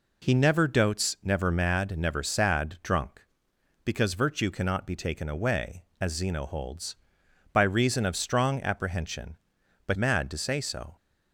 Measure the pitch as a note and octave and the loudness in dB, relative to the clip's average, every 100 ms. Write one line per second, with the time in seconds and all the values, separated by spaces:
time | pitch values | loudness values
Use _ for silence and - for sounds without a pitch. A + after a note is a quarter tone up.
0 | _ _ - B2+ C#3+ D#3+ D#3 B2+ G#2+ G#2 | _ _ 2 4 6 4 2 4 2 2
1 | - - G2 G2 F#2 F2 F2 F2+ G2 E2 | -4 -4 0 2 2 2 2 2 0 -2
2 | E2 D#2 C#2 - G#2 D#2 D#2 F2 - F2+ | -2 -2 -4 2 2 2 -2 -8 0 0
3 | - - _ _ _ _ _ _ - A#2 | 0 -12 _ _ _ _ _ _ -6 0
4 | G#2+ F#2 D3 - G#2 - F#2 F#2+ - F2 | 0 2 0 0 -2 0 -2 -2 -4 -6
5 | F2 D#2 D2+ D2+ A#2+ F#2+ A1+ F2 _ _ | -6 -4 -6 -2 -2 -2 -4 -12 _ _
6 | F#2 D#2+ F#2 D#2+ C2+ D#2 B1+ D2+ - - | -4 -2 -2 -2 -4 -6 -8 -10 -12 -14
7 | _ _ _ _ _ G#2+ G2 G#2 B2 B2+ | _ _ _ _ _ 2 4 4 2 2
8 | G2+ - - A#2+ C3 C#3 - G2+ F#2 F2+ | 0 -2 0 2 2 0 -4 -4 -4 -4
9 | E2 - B1+ D#2+ _ _ _ _ - G2 | -4 -8 -12 -16 _ _ _ _ -4 0
10 | B2 G#2 C2+ D#2 - C#3+ - - - - | 2 0 -2 -6 -4 -4 -4 -8 -12 -18
11 | _ _ _ | _ _ _